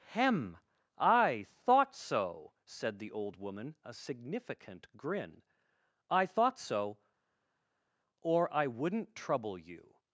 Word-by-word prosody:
"Hem, 200 - +1 0.4
I 105 - +6
thought 270 - +4
so," 435 - -3
said 105 -3 -6
the 110 -1 -10
old 100 -2 -7
woman 100 +9 -10
a 120 - -14
significant 150 - -9
grin. - - -6 0.7
"I 185 +1 +5
thought 230 +8 +3
so, 105 0 -3 1.2
or 170 +1 +2
I 150 0 +2
wouldn't 175 - -3
trouble 110 - -3
you." 85 0 -19
145 Hz, 110 wpm, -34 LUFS, -, 1.2 s, I